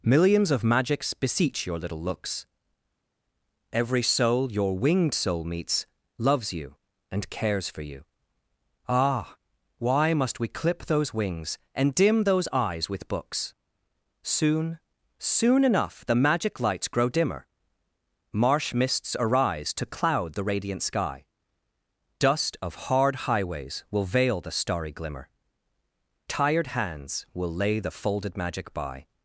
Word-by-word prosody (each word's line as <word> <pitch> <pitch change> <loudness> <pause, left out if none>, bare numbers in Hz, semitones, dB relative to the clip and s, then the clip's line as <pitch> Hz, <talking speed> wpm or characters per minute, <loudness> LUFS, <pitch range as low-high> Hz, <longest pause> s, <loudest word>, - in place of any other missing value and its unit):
Millions 185 - +6
of 135 -7 +1
magics 125 +5 +2
beseech 135 - 0
your 85 -2 -3
little 80 -1 -7
looks; 90 +1 -5 1.2
Every 120 +2 +1
soul 120 +1 +3
your 100 -2 0
winged 155 - +3
soul 85 -4 0
meets, 85 0 -1 0.3
loves 120 -3 +2
you 75 -5 -9 0.3
and 100 +1 -4
cares 100 -4 -1
for 75 - -10
you. 70 -2 -11 0.8
Ah! 125 -3 +1 0.4
why 145 +7 +3
must 135 -7 0
we 115 - -1
clip 170 +7 -2
those 150 -4 +1
wings 90 -8 -3 0.2
and 135 0 +2
dim 210 +2 +5
those 185 -3 +3
eyes 95 -10 0
with 100 - -7
books? - - -4 0.7
Soon, 160 +2 +1 0.4
soon 255 +3 +4
enough 235 -8 +1
the 120 - +2
magic 150 - +2
lights 105 -6 0
grow 120 0 +2
dimmer, 165 +4 -1 0.9
Marsh 125 +6 +2
mists 130 +1 +1
arise 120 - +1
to - - -4
cloud 80 -3 -1
the 100 - -4
radiant 100 -1 -3
sky, - - -2 1.0
Dust - - +3
of - - -8
hard 135 +1 +4
highways 90 - -3
will 105 -2 0
veil 125 -1 +2
the - - -10
starry 80 -3 -1
glimmer, 75 -4 -10 1.0
Tired 150 +1 +2
hands 85 - -4
will 90 -2 -4
lay 105 +4 +1
the - - -5
folded 100 -2 -3
magic 90 -3 -6
by. 65 -1 -7
120 Hz, 135 wpm, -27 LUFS, 90-140 Hz, 1.2 s, Millions